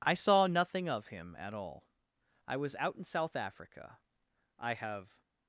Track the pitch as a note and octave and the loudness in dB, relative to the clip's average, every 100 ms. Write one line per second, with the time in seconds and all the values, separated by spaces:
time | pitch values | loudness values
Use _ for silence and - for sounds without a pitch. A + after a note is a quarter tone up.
0 | - F3+ - G3 F#3+ F3 F3 F#3+ F3 A#2 | 4 4 6 8 8 4 2 0 -2 -2
1 | - F#2+ F2 E2 F#2+ G#2+ F#2 C2+ _ _ | -4 -12 -12 -10 -8 -6 -8 -10 _ _
2 | _ _ _ _ - C3 C#3+ C#3 D#3+ - | _ _ _ _ -6 -2 -2 -2 -4 -4
3 | F3+ E3+ D#3+ B2+ G2+ - - - - - | -4 -2 -2 -2 -6 -8 -18 -16 -18 -20
4 | _ _ _ _ _ _ A#2+ A#2 A2 G2+ | _ _ _ _ _ _ -6 -4 -4 -6
5 | F#2+ _ _ _ | -10 _ _ _